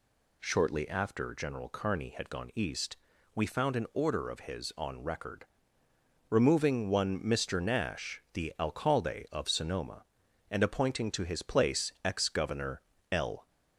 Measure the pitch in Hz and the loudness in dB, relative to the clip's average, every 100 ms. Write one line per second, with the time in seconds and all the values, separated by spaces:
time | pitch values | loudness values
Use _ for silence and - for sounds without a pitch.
0 | _ _ _ _ - - 73 76 - 95 | _ _ _ _ 0 4 4 2 -2 -2
1 | 101 - 62 - 76 67 62 - 107 90 | -2 -4 -8 -6 -8 -6 -10 -4 -2 0
2 | 64 - - 64 62 - 92 65 - - | -4 -8 -8 -8 -8 -4 -4 -4 -8 -10
3 | _ _ _ - 104 - 135 123 110 - | _ _ _ -2 -2 0 0 -2 -2 0
4 | 156 104 62 60 - 62 - - 73 64 | 0 0 -4 -6 -10 -8 -10 -6 -8 -4
5 | 71 82 - - - _ _ _ _ _ | -6 -6 -8 -12 -20 _ _ _ _ _
6 | _ _ _ 113 127 165 147 127 101 98 | _ _ _ 6 8 8 4 2 4 4
7 | 98 95 107 117 - 92 92 120 69 - | 4 0 2 2 2 0 2 0 -2 -6
8 | - - _ - 78 - 78 - 151 143 | -10 -12 _ -4 -4 -2 -4 0 2 2
9 | 78 107 - 76 - - 80 92 69 - | 2 -6 -8 -6 -2 -2 0 -2 -4 -10
10 | _ _ _ _ _ 104 104 - 131 - | _ _ _ _ _ 2 2 2 0 0
11 | 110 - 85 82 - 143 76 65 - _ | -4 -2 -4 -4 2 4 4 0 -6 _
12 | 95 - - - 76 71 69 65 _ _ | -4 -2 -2 0 -2 -2 -4 -8 _ _
13 | _ 90 62 52 _ _ _ | _ 0 0 -6 _ _ _